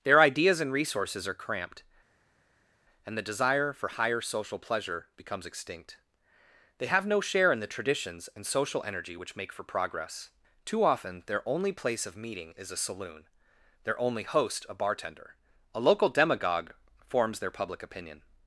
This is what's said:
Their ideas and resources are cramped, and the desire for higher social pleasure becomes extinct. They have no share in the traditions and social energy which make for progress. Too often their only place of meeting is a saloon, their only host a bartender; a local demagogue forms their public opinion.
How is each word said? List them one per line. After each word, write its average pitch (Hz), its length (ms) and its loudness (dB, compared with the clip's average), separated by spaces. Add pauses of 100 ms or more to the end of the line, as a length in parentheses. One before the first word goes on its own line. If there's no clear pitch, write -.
Their 143 160 10
ideas 156 400 8
and 143 120 0
resources 104 560 -2
are 95 80 -4
cramped, - 480 -6 (1200)
and 110 100 -6
the 107 140 -4
desire 135 420 2
for - 160 -4
higher 117 320 0
social 107 380 -4
pleasure 95 480 -4 (100)
becomes 90 300 -8
extinct. - 520 -12 (800)
They 127 80 -4
have 190 200 2
no 208 140 4
share 185 300 4
in 123 80 2
the 104 80 -4
traditions 101 680 -4
and 104 100 -12
social 139 380 -2
energy 90 340 -8
which 90 220 -12
make 98 160 -8
for 98 100 -14
progress. 90 680 -4 (340)
Too 220 180 0
often 101 440 2
their 104 200 -4
only 180 240 0
place 120 340 -4
of 92 120 -12
meeting 98 400 -10
is 92 140 -12
a 90 60 -8
saloon, 90 520 -8 (560)
their 110 140 -2
only 120 260 0
host - 440 0
a 101 60 -12
bartender; 101 600 -4 (360)
a 110 60 -6
local 185 300 6
demagogue 95 640 2 (260)
forms 113 400 0
their 95 120 -4
public 92 300 -6
opinion. 80 420 -14 (240)